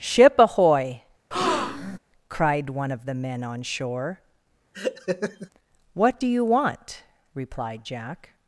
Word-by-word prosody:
"Ship 265 +3 +8
ahoy!" 150 - +5 1.2
cried 145 -3 -1
one 140 0 -5
of 125 -2 -8
the 135 - -6
men 130 -1 -6
on 120 0 -8
shore. 130 +7 -6 1.7
"What 240 +6 +2
do 255 - -2
you 245 -1 +1
want?" 240 +5 -1 0.3
replied 115 -4 -9
Jack. 115 -1 -11
135 Hz, 105 wpm, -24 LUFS, 125-205 Hz, 1.7 s, Ship